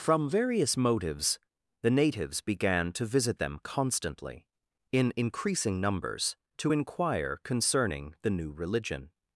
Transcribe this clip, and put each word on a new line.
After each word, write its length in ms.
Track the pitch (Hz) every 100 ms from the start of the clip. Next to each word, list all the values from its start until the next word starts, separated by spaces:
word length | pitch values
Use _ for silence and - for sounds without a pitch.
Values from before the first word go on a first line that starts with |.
From 260 | - 160 143
various 480 | 196 254 233 135 -
motives 600 | 123 113 87 73 76 - _ _ _ _
the 80 | 117
natives 500 | 131 151 104 71 -
began 540 | - 101 98 90 87
to 120 | -
visit 340 | 113 131 117 95
them 200 | 73 73
constantly, 840 | - - 135 - 82 71 67 60 _ _ _ _ _
in 200 | 127 123 -
increasing 640 | 117 - 208 185 110 92
numbers, 560 | 101 95 60 - - - _ -
to 140 | 156
inquire 720 | 151 143 - 175 104 69 73
concerning 720 | - 123 - 139 113 71 73 -
the 80 | 110
new 240 | 92 78
religion. 560 | 73 85 117 113 69 67 _ _